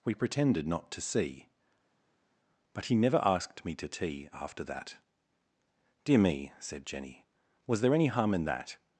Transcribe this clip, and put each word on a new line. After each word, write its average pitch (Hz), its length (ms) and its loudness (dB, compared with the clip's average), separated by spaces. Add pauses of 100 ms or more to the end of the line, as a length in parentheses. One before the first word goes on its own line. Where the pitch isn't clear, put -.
We 110 120 0
pretended 120 520 2
not 82 240 -4
to - 100 -12
see, 69 480 -4 (1300)
but 101 120 -8
he 123 80 2
never 127 300 4
asked - 400 0
me 82 120 -6
to - 120 -10
tea 73 420 -6
after - 340 -12
that."" 67 320 -12 (1080)
Dear 139 140 6
me," 71 400 2
said 71 260 -12
Jenny. 67 400 -12 (420)
"Was 113 140 0
there 127 140 4
any 160 140 4
harm 107 260 0
in 85 100 0
that? 64 320 -6 (220)